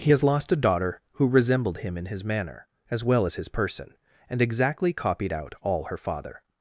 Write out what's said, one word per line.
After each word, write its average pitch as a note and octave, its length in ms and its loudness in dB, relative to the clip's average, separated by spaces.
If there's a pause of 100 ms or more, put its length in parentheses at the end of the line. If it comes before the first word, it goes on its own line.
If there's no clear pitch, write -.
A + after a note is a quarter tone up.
He D3+ 120 6
has C#3+ 120 6
lost C#3+ 300 2
a E3+ 40 2
daughter F#2 440 0 (140)
who C3+ 120 2
resembled B2 520 2
him F2 180 -6
in F2 80 -8
his F#2+ 180 -8
manner, F#2+ 460 -6 (200)
as A#2 140 -4
well A#2 240 4
as F2 120 -2
his E2 120 -8
person, - 460 -4 (340)
and B2 140 0
exactly B2+ 500 0
copied F#2 400 -2
out D2+ 300 -8
all E2+ 220 -2
her F2+ 120 -8
father. - 460 -8 (180)